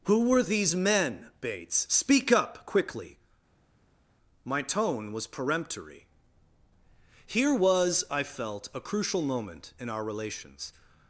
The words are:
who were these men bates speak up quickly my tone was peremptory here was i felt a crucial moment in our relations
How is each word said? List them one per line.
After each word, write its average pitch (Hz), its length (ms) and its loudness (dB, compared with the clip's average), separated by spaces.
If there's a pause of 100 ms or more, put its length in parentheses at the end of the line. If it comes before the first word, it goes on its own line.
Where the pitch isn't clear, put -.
who 226 220 4
were 254 140 6
these 202 340 2
men 180 540 2 (120)
bates 98 520 -4
speak - 380 4
up - 340 2
quickly - 540 -2 (1200)
my 139 180 -2
tone 135 520 -2
was 110 120 -4
peremptory 127 800 -6 (1200)
here 277 280 2
was 185 560 4
i 143 140 -2
felt 107 500 -8
a 127 80 -8
crucial 202 400 -2
moment 117 580 -4
in 120 80 -8
our 110 160 -4
relations 104 720 -8 (360)